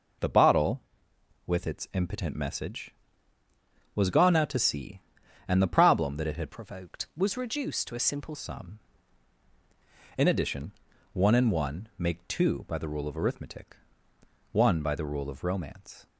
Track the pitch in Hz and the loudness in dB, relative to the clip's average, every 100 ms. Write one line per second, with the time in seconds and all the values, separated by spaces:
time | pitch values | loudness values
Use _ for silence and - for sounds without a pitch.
0 | _ _ 78 107 147 87 76 131 _ _ | _ _ 2 6 6 6 2 -2 _ _
1 | _ _ _ _ - 110 - - - 92 | _ _ _ _ -2 0 0 -6 -4 -2
2 | 90 - 85 71 71 - 80 110 - _ | -2 -2 -4 -4 -6 -4 -8 -8 -14 _
3 | _ _ _ _ _ _ _ _ _ - | _ _ _ _ _ _ _ _ _ 0
4 | 95 139 180 170 151 135 - 73 64 - | 2 4 6 4 2 0 -2 -4 -8 -14
5 | _ _ _ - - 92 95 - 175 117 | _ _ _ -18 0 4 4 6 6 4
6 | 73 73 78 78 78 - 107 95 92 - | 0 -2 -4 -4 -8 -8 -14 -14 -14 -14
7 | - - 202 254 247 294 226 - - 120 | -14 -4 -2 -2 -6 -4 -4 -6 -6 -4
8 | - 147 - 151 - - 87 104 _ _ | -4 -4 -8 -12 -10 -10 -12 -16 _ _
9 | _ _ _ _ _ _ _ _ _ - | _ _ _ _ _ _ _ _ _ -20
10 | - - 156 117 76 - 78 - _ _ | -14 0 2 2 -2 -4 -8 -12 _ _
11 | _ 92 98 120 123 82 71 76 110 - | _ 2 4 4 4 2 0 -4 -12 -4
12 | 87 85 _ - 180 - - 80 78 76 | -2 -2 _ 0 0 0 -4 -6 -4 -4
13 | 73 73 101 - 71 - - - _ _ | -4 -2 -2 -4 -12 -14 -16 -20 _ _
14 | _ _ - _ _ 98 117 82 76 73 | _ _ -20 _ _ 2 4 2 0 -2
15 | 76 73 69 69 87 95 71 - - - | -2 -4 -4 -4 -4 -4 -6 -12 -20 -20
16 | - | -20